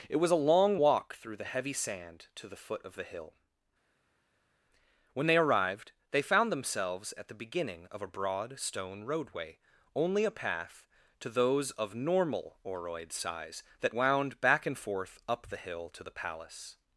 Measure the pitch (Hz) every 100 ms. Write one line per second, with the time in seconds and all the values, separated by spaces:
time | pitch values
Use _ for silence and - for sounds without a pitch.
0 | - 151 170 170 147 175 202 190 147 117
1 | - - 113 104 - 127 135 135 - 95
2 | 85 82 - - 104 95 - 110 92 92
3 | 90 90 78 _ _ _ _ _ _ _
4 | _ _ _ _ _ _ _ _ _ _
5 | _ 127 160 165 156 110 92 101 - _
6 | _ 143 143 202 226 156 120 110 92 92
7 | 101 - - 107 113 170 139 85 87 104
8 | 98 98 95 95 117 135 - 104 92 98
9 | 110 160 131 87 80 - _ _ _ -
10 | 170 202 214 - 110 85 82 - _ _
11 | _ _ 117 113 123 139 135 - 107 110
12 | 143 185 170 104 80 _ 95 92 85 85
13 | 82 - 87 82 80 - - _ - 113
14 | 131 139 139 - 127 151 - 131 - 98
15 | 92 - - 120 - 101 92 85 85 -
16 | 90 - 87 80 82 - - - _